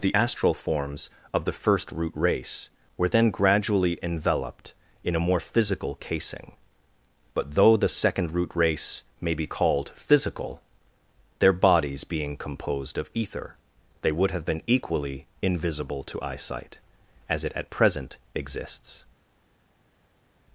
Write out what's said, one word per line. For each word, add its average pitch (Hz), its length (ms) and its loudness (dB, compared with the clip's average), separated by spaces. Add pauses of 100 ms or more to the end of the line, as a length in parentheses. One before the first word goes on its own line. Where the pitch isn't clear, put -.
The 95 160 2
astral 98 400 2
forms 71 560 -4 (240)
of 80 100 0
the 87 80 0
First - 380 0
Root 80 240 -4
Race 78 540 -2 (300)
were 90 100 2
then 113 220 4
gradually 98 720 2
enveloped 80 720 -2 (280)
in 85 140 0
a 85 40 2
more 87 200 2
physical 98 540 0
casing. - 580 -8 (840)
But 73 200 -4
though 107 240 8
the 101 100 2
Second 90 460 0
Root 87 200 0
Race 82 500 0 (180)
may 85 100 0
be 80 140 -2
called 73 500 0
physical - 640 0 (760)
their 95 160 6
bodies 85 500 4
being 73 320 -4
composed 71 600 -6
of 76 160 -6
ether - 420 -6 (460)
they 80 100 2
would 90 200 2
have 85 120 -4
been 80 220 -2
equally 71 580 -2 (160)
invisible 78 640 -2
to - 180 -8
eyesight - 560 -8 (500)
as 76 140 -2
it 76 140 -4
at 76 140 -8
present 82 480 0 (160)
exists. - 720 -8 (1500)